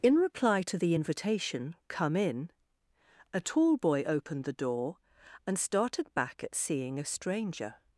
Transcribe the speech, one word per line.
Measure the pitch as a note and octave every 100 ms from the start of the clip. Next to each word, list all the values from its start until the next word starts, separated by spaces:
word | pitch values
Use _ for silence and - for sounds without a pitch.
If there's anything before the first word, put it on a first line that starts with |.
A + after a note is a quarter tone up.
In | B3
reply | D#4 F4+ - A#3+ G3
to | F3+ F3+
the | F3
invitation, | E3 D3+ D3+ G3+ G#3+ - B2+ B2+ - _
"Come | - D3+
in," | E3+ F#3+ A#2+ E3 _ _ _ _ _ _ _ _
a | F#3
tall | - D#4 E4 D4+
boy | E3 C#3
opened | C#3 D3+ - C#3+
the | C3+
door, | C#3 C3 A#2+ C3 - _ _ - -
and | - F#3+
started | - G3 A#3+ - D4+
back | - B2+ -
at | -
seeing | - - C#3+ C3 C3+
a |
stranger. | C#3+ - F3+ G3+ G#3+ - G#2+ - _